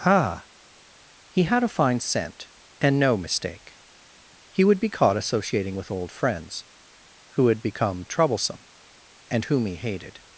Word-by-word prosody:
Ah! - - +3 0.8
he 185 - +3
had 245 +8 +2
a - - +3
fine 130 - +2
scent, - - -3 0.3
and 140 -1 +4
no 135 -3 +5
mistake; 90 -6 -5 0.7
he 190 - +3
would 205 0 +6
be 225 - 0
caught 100 - +3
associating 100 -2 -2
with 95 +1 -8
old 90 -3 -6
friends, - - -4 0.7
who 130 - +4
had 110 -1 +2
become 100 -5 -3
troublesome, - - 0 0.6
and 115 -2 -1
whom 140 -6 +1
he 95 -4 -5
hated. 100 -3 -8
115 Hz, 145 wpm, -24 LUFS, 95-145 Hz, 0.8 s, would